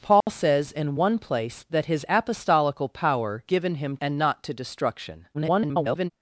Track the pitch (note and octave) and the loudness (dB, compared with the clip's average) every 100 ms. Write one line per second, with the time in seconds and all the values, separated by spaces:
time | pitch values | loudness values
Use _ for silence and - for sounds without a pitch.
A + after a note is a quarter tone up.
0 | - G#3 G#3 - D#3+ C#3+ D3 - D3 C#3+ | 6 4 4 0 2 2 0 -4 -2 0
1 | F#3+ A3+ - B2 A#2 - - D#3+ D3+ D#3 | 0 0 -2 -4 -2 -10 -4 -4 0 -4
2 | C#3+ G3+ A#3 A3 - D#3+ D3 C#3 C#3 - | 0 0 0 -6 2 4 4 0 -6 0
3 | D#3 C3 A2 A2 - F#3 F3+ D#3 C#3+ C#3 | 0 0 -2 -6 -2 -2 0 -4 -6 -4
4 | C#3+ C#3+ D3+ - - C3 B2 - B2+ - | -4 0 0 0 -8 -10 -10 -2 -2 -2
5 | - D#2+ F2 D3 D#3 F#3+ D3+ C#3+ C#3+ D3+ | -16 -16 -12 -6 0 2 2 0 -2 -2
6 | F3+ _ | -4 _